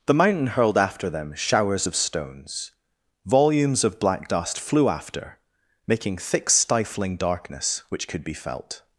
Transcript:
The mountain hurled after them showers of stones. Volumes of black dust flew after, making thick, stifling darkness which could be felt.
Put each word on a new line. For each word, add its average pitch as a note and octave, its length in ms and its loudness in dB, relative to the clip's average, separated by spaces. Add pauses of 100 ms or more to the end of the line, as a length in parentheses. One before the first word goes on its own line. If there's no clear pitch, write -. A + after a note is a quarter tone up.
The C#3+ 60 6
mountain E3+ 340 4
hurled A2 300 4
after G2 320 0
them D2+ 260 -6
showers G2+ 520 2
of F2+ 80 -4
stones. - 760 -6 (540)
Volumes C#3+ 580 4
of G2+ 160 0
black F#2+ 280 0
dust F2 300 -2
flew C#3+ 300 2
after, - 500 -6 (480)
making G#2 320 -2
thick, - 300 -4
stifling G#2 680 0
darkness F2 720 -4
which - 180 -6
could D#2+ 160 -6
be D#2+ 100 -6
felt. - 480 -10 (160)